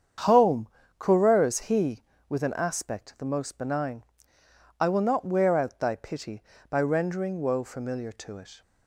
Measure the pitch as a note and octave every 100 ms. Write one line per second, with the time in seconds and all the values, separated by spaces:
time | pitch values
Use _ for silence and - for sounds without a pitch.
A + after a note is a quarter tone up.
0 | _ - - A#3+ G#3+ B2+ A2 _ _ _
1 | - F#3 G#3 A3 C3+ - - A3 D#3 A2
2 | _ _ _ C#3+ C#3 - E3+ - - G#2+
3 | - - C3+ C#3+ C3+ - C3 C#3+ C#3+ A#2
4 | _ _ _ _ _ _ _ _ E3+ G3
5 | G#3 B3+ F#3 F#3 F#3+ E3 C3 _ B2 A2+
6 | - D3+ - G#2+ _ - _ C#3 C#3+ D#3+
7 | F3 F3+ F#3+ F#3 C#3 B2+ B2 C3 B2 B2+
8 | A#2 - - G2 F#2+ - _ _